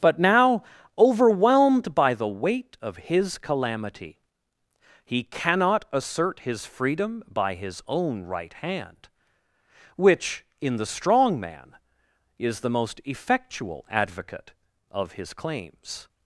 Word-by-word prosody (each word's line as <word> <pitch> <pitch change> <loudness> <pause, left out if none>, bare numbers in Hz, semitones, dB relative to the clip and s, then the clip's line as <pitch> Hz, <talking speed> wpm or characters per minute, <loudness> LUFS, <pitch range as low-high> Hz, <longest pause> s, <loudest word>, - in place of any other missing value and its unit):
But 165 0 +5
now 235 +4 +6 0.3
overwhelmed 240 - +6
by 130 -2 +4
the 110 -2 -3
weight 220 - -3
of - - -9
his 185 +2 -1
calamity, 115 -7 -5 0.9
he 125 0 -2
cannot 180 - +1
assert 165 +7 -2
his 120 -5 -6
freedom 200 - -3
by 95 -1 -2
his 95 0 -10
own 145 - -3
right 85 -2 -8
hand, - - -9 0.9
which 185 -1 +3
in 135 -4 -2
the 110 -1 -4
strong 215 - +3
man 85 -6 -14 0.6
is 115 -3 -3
the 125 - -2
most 120 -2 -3
effectual 255 - -4
advocate - - -4 0.4
of - - -6
his - - -11
claims. - - -10
165 Hz, 120 wpm, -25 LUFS, -, 0.9 s, now